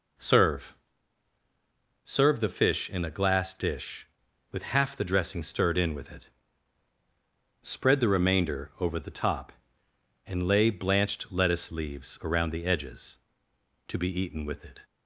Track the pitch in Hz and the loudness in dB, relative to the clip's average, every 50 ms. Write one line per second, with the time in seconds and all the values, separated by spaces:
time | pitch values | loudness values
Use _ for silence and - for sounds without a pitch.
0 | _ _ _ _ - - 135 117 95 82 71 69 - - - _ _ _ _ _ | _ _ _ _ 0 4 6 6 6 4 2 -4 -10 -16 -20 _ _ _ _ _
1 | _ _ _ _ _ _ _ _ _ _ _ _ _ _ _ _ _ _ _ _ | _ _ _ _ _ _ _ _ _ _ _ _ _ _ _ _ _ _ _ _
2 | _ - - - 135 151 143 120 110 95 - - 113 92 80 - - - 95 90 | _ -4 2 4 4 4 4 2 -2 -4 2 2 2 2 2 0 -6 -4 -4 -4
3 | 85 82 78 - 98 95 95 95 92 - - _ - 85 73 69 - - - - | -4 -4 -2 0 2 2 2 2 0 -2 -6 _ -2 -2 -2 -4 -8 -12 -12 -14
4 | - _ _ _ _ _ _ _ _ _ - 95 - - - 139 139 - - - | -18 _ _ _ _ _ _ _ _ _ -8 -8 -8 0 0 0 0 0 -4 -6
5 | 104 85 95 95 85 - - 85 78 - - - 95 87 82 90 87 82 76 71 | -2 0 2 0 0 0 -6 -6 -6 -4 -2 0 0 2 2 2 0 0 -2 -6
6 | 69 - 80 78 - - _ _ _ _ _ _ _ _ _ _ _ _ _ _ | -8 -12 -16 -18 -18 -20 _ _ _ _ _ _ _ _ _ _ _ _ _ _
7 | _ _ _ _ _ _ _ _ _ _ _ _ - - - - - 131 139 139 | _ _ _ _ _ _ _ _ _ _ _ _ -6 -6 -6 2 4 4 4 6
8 | 123 104 98 92 90 92 95 95 90 80 73 67 69 - _ - 90 85 80 82 | 4 2 4 4 4 4 4 4 2 0 -2 -6 -8 -12 _ -4 -2 -2 -2 -4
9 | 76 - - - - 104 82 73 76 - - _ _ _ _ _ _ _ _ _ | -6 -6 -8 -2 -2 -2 -2 -2 -6 -14 -20 _ _ _ _ _ _ _ _ _
10 | _ _ _ _ _ - 95 90 90 90 101 104 110 113 107 90 92 92 98 101 | _ _ _ _ _ -6 -4 -2 2 2 4 4 4 2 2 0 0 2 2 2
11 | 101 101 - - - - 95 90 92 87 87 82 - - 85 80 78 73 71 71 | 2 0 -4 -8 -10 -6 0 0 2 2 2 0 -2 -6 -6 -6 -6 -6 -6 -10
12 | - - - - - 80 82 85 85 80 78 82 85 90 90 80 - 65 - - | -10 -12 -14 -8 -4 -2 0 0 0 0 -2 -4 0 0 0 0 -2 -10 -10 -12
13 | - - - _ _ _ _ _ _ _ _ _ _ _ _ _ _ - - 90 | -12 -12 -14 _ _ _ _ _ _ _ _ _ _ _ _ _ _ -8 -4 -2
14 | 90 90 85 95 95 82 76 78 73 73 73 - - 67 - - - _ _ _ | -2 -2 -2 -2 -4 -4 -4 -6 -4 -6 -6 -8 -10 -18 -18 -20 -20 _ _ _
15 | _ | _